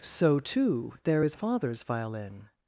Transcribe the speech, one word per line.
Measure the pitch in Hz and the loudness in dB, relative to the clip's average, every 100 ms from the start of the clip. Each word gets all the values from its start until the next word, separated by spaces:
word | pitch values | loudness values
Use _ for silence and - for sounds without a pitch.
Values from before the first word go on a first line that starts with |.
So, | - - 165 147 | -8 2 4 4
too, | - 262 269 123 117 - | 2 2 2 2 -4 -4
there | - 156 | 0 2
is | 156 | 2
father's | - 220 247 127 117 | 0 -2 0 -2 -4
violin. | - 117 113 110 101 101 104 _ | -4 -4 -2 -6 -8 -12 -18 _